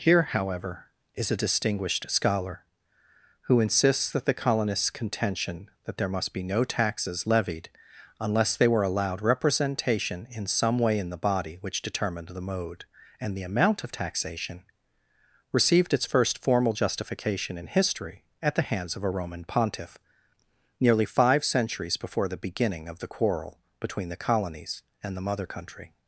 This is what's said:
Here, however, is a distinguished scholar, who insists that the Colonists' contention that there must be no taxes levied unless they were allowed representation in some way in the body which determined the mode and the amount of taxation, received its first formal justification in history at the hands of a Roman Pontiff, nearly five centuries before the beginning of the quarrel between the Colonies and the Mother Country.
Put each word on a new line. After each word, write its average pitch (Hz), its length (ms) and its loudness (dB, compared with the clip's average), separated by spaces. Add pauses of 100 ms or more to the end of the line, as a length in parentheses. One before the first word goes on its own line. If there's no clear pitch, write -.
Here, 170 220 6
however, 95 640 -4 (260)
is - 160 -4
a 107 80 2
distinguished 98 720 -2
scholar, 95 540 0 (800)
who 123 180 4
insists 117 520 2
that 131 140 -4
the 147 80 2
Colonists' 110 560 0
contention 98 800 -4 (140)
that - 140 -8
there 98 120 0
must 95 240 -4
be 95 80 -4
no 95 220 0
taxes 107 640 -2
levied 95 420 2 (500)
unless 110 380 0
they 120 100 6
were 117 140 4
allowed 95 400 0
representation 127 1080 0
in 110 160 -4
some 117 320 2
way 113 180 4
in 90 140 -2
the 85 100 -8
body 90 400 0
which 95 220 -6
determined 87 460 -4
the 90 200 -6
mode 87 360 -6 (340)
and 101 180 -4
the 95 60 -6
amount 123 400 2
of - 80 -12
taxation, 85 720 -6 (880)
received 170 420 4
its - 140 0
first - 320 2
formal 123 340 4
justification 101 840 -2
in 87 120 -10
history 87 560 0 (180)
at 151 140 0
the - 180 0
hands 92 220 -4
of 98 80 -6
a 101 60 2
Roman 87 360 -2
Pontiff, 107 540 -2 (840)
nearly 113 260 6
five 131 380 4
centuries 110 540 -2
before - 320 -2
the 90 160 -8
beginning 90 420 -2
of 85 120 -10
the - 80 -8
quarrel 85 500 -2 (240)
between - 260 -4
the 85 160 -8
Colonies 85 580 -2 (220)
and 98 140 -6
the 92 100 -4
Mother 101 200 -4
Country. 87 460 -12 (160)